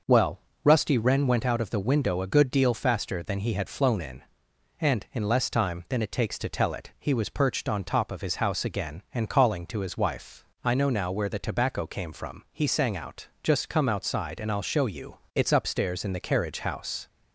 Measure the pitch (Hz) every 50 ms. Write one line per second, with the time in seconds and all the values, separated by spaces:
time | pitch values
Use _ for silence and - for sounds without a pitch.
0 | _ - 127 117 98 78 85 - _ _ _ _ _ 143 156 156 - - 147 117
1 | 110 127 135 139 143 123 123 120 117 127 120 113 113 92 - 104 95 110 139 151
2 | 127 104 90 90 95 95 - 147 147 127 - 139 131 123 117 - - 127 117 107
3 | - - 98 87 85 - 98 98 98 120 104 98 95 - - - 139 127 113 95
4 | 78 67 64 65 - _ _ _ _ _ _ _ _ _ _ _ 165 147 131 104
5 | - _ - 123 104 104 113 127 - - - 120 104 90 87 87 - _ 135 117
6 | 110 - - - 117 104 - - - - - - 117 90 78 - - - _ _
7 | - 151 135 117 107 - _ - 143 131 - - - 135 110 98 98 - - 123
8 | 107 - 101 85 - 90 - - 120 101 92 - - 107 - 101 85 76 73 82
9 | _ _ - 123 113 - - 139 131 113 101 87 85 - - 107 95 90 - -
10 | 104 87 65 62 - - - - _ _ _ _ - 120 123 131 143 143 127 104
11 | 92 90 95 104 104 101 110 101 - 113 98 120 123 131 - - 82 - - -
12 | 90 82 78 - - 69 - - - _ _ - 151 135 - - 139 120 98 85
13 | 69 69 - - - - _ _ - - 151 - - - - 160 139 123 107 98
14 | - - - 110 85 76 - - 107 107 107 101 98 - - 151 135 113 85 73
15 | 65 - - - _ _ _ - 131 - 156 131 - - - - 104 90 90 90
16 | - 98 92 90 - - 143 117 87 80 - - - 95 78 - - - - -
17 | - _ _ _ _ _